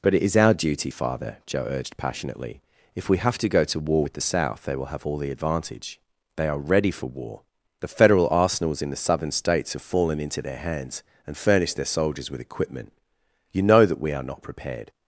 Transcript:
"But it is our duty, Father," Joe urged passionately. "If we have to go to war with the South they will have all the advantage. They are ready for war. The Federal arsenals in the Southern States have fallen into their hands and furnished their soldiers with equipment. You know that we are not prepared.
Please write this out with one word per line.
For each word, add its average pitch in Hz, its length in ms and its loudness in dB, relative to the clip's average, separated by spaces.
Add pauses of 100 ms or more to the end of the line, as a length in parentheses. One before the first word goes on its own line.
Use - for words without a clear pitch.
"But 95 140 2
it 80 80 2
is 104 120 -2
our 110 200 6
duty, 73 340 -2
Father," 62 580 -6
Joe 65 220 -4
urged 65 300 -6
passionately. 64 640 -8 (340)
"If - 140 -6
we 92 80 6
have 120 220 0
to 107 100 0
go 82 160 4
to - 140 -6
war 78 240 2
with 71 120 -4
the 73 80 -10
South 73 460 -2
they 71 100 -4
will 67 180 -6
have 71 140 -10
all 73 120 -4
the 71 120 -4
advantage. 78 720 -6 (360)
They 78 120 -2
are 73 100 -2
ready 92 320 2
for - 160 -8
war. 62 360 -10 (380)
The - 80 -8
Federal 104 420 6
arsenals 85 520 2
in 73 80 -4
the 69 60 -6
Southern 80 340 0
States - 440 -2
have 69 80 -10
fallen 82 360 0
into 73 240 -6
their 67 160 -8
hands 73 460 -8 (240)
and 76 80 -10
furnished 98 400 2
their 69 80 -4
soldiers 71 440 -4
with 64 120 -10
equipment. 60 520 -8 (600)
You 95 100 0
know 110 240 8
that 82 140 -2
we 76 120 -2
are 67 120 -4
not 65 180 -10
prepared. 60 480 -12 (180)